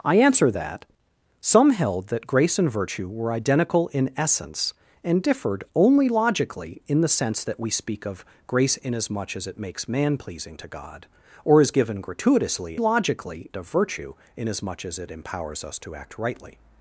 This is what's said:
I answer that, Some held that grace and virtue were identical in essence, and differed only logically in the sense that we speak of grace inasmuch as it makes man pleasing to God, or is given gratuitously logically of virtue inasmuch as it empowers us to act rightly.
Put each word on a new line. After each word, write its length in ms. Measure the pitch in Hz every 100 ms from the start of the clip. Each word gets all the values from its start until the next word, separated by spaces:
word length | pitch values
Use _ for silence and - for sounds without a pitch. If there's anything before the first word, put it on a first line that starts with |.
I 120 | 143
answer 340 | 190 277 262 139
that, 340 | 90 78 80 - _ _ _ _ _
Some 300 | - 214 285
held 360 | 220 123 92 98
that 200 | 117 -
grace 320 | 131 170 -
and 100 | 165
virtue 380 | 107 92 - 92
were 240 | 110 113
identical 560 | 117 117 143 170 175 170
in 220 | 139 131 135
essence, 560 | 156 - - 78 - _ _ _
and 180 | 170 175
differed 420 | 285 269 110 98 -
only 320 | 147 214 277 262
logically 720 | 226 233 220 131 - 82 -
in 160 | - 147
the 60 | 165
sense 360 | - 113 107
that 160 | - 110
we 100 | 113
speak 360 | - - 104 101
of 200 | 95 - _ -
grace 280 | 123 135 -
inasmuch 580 | 131 117 - 104 95 98
as 120 | 92
it 100 | 92
makes 300 | 98 - -
man 300 | 123 147 139
pleasing 400 | - 82 - 80
to 100 | 76
God, 380 | 76 73 73 - _ _ - -
or 160 | 151
is 100 | 139
given 300 | 139 113 101
gratuitously 760 | 92 - 240 262 135 - 85 82
logically 760 | 220 233 175 117 92 82 - 98
of 120 | 85
virtue 460 | 170 202 - 69 - _ -
inasmuch 480 | 113 101 101 85
as 140 | 92 87
it 140 | 87
empowers 520 | 82 80 92 78 76
us 140 | 78 -
to 140 | -
act 240 | 76 71 -
rightly. 400 | 117 127 76 - _ _